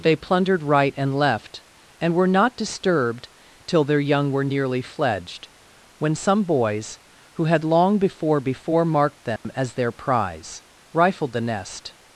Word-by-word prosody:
They 160 Hz, -1 st, +5 dB
plundered 185 Hz, +2 st, +1 dB
right 140 Hz, -2 st, +3 dB
and 135 Hz, 0 st, -1 dB
left, 140 Hz, -6 st, -1 dB, 0.4 s
and 165 Hz, +1 st, 0 dB
were 185 Hz, +1 st, +4 dB
not 200 Hz, +7 st, +3 dB
disturbed 155 Hz, -, -1 dB, 0.4 s
till 165 Hz, -4 st, +3 dB
their 150 Hz, +1 st, +2 dB
young 145 Hz, -1 st, +1 dB
were 135 Hz, 0 st, 0 dB
nearly 135 Hz, -2 st, -1 dB
fledged, 90 Hz, -7 st, -4 dB, 0.5 s
when 155 Hz, +1 st, 0 dB
some 195 Hz, +5 st, +2 dB
boys, 110 Hz, -, -1 dB, 0.4 s
who 170 Hz, -, -2 dB
had 160 Hz, -1 st, +2 dB
long 175 Hz, +6 st, +4 dB
before 160 Hz, -6 st, +1 dB
before 155 Hz, +5 st, 0 dB
marked 145 Hz, -2 st, 0 dB
them 110 Hz, -1 st, -6 dB
as 130 Hz, -3 st, -4 dB
their 125 Hz, -2 st, -1 dB
prize, 105 Hz, -, -4 dB, 0.3 s
rifled 165 Hz, -5 st, +1 dB
the 120 Hz, -, -3 dB
nest. 115 Hz, -5 st, -7 dB
145 Hz, 155 wpm, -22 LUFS, 125-165 Hz, 0.5 s, They